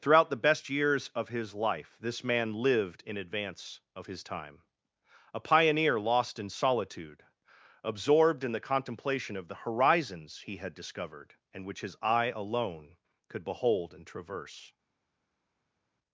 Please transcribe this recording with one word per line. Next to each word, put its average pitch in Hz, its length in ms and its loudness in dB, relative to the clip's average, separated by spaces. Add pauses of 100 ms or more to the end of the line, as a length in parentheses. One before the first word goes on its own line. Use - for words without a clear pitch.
Throughout 156 300 8
the 135 60 -2
best 151 300 2
years 143 460 0
of 117 160 -2
his 113 240 -4
life 101 480 -2
this 117 220 -6
man 120 300 0
lived 110 520 0
in 107 120 -8
advance 98 640 -8 (140)
of 92 120 -12
his 92 180 -10
time, 78 380 -10 (720)
a 113 80 -6
pioneer 156 580 4
lost 117 400 0
in 101 80 -6
solitude, 95 760 -2 (600)
absorbed 143 580 4
in 120 120 -2
the 107 80 -4
contemplation 131 760 -4
of 90 120 -8
the 95 180 -12
horizons 117 800 2
he 101 100 -8
had 90 180 -8
discovered 78 600 -12 (180)
and 95 140 -12
which 98 160 -8
his 95 180 -10
eye 117 320 2
alone 101 640 -6 (320)
could 98 160 -10
behold 92 500 0
and 82 120 -18
traverse. 90 680 -12 (1400)